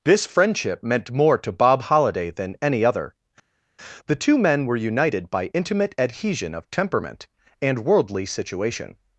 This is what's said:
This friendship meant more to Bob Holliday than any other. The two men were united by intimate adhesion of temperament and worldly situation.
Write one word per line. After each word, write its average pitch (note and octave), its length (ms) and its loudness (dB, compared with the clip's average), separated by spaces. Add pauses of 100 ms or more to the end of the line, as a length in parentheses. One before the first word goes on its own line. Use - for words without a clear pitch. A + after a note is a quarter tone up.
This G3+ 220 4
friendship F3 560 0
meant A#2 300 -2
more C#3+ 260 4
to - 140 -6
Bob B2+ 320 4
Holliday G2 480 2
than F#2+ 280 -6
any C3+ 240 0
other. G2 300 0 (920)
The D3+ 100 0
two D4 220 2
men D3 280 4
were A#2+ 100 0
united A2 540 -2
by F#2 220 -4
intimate G3+ 460 -2
adhesion B2 560 -4
of E2 160 -12
temperament A2 580 -4 (320)
and C3 240 -2
worldly G#2+ 400 0
situation. G2+ 720 -6 (220)